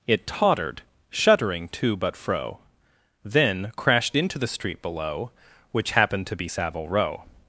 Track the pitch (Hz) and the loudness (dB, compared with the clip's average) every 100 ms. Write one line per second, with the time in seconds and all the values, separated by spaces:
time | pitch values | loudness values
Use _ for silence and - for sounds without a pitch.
0 | - 110 - - 208 160 78 - _ _ | 2 0 0 2 2 2 -2 -8 _ _
1 | _ - - 208 107 85 85 - 123 101 | _ 2 4 6 4 -4 -8 -2 -2 0
2 | 92 - - 87 58 - _ _ _ _ | -4 -4 -4 -4 -4 -12 _ _ _ _
3 | _ _ 104 139 131 92 101 - - 120 | _ _ 0 2 2 0 -8 -2 2 4
4 | - 143 185 139 120 - 98 80 87 82 | 2 -2 -2 -4 -6 -4 -8 -6 -6 -4
5 | 78 76 123 _ _ _ _ 113 - 117 | -4 -6 -8 _ _ _ _ -4 2 4
6 | 107 98 92 92 87 - 85 87 78 98 | 4 2 -4 -6 -6 -4 -4 -6 -2 0
7 | 85 76 - - | 0 -4 -14 -20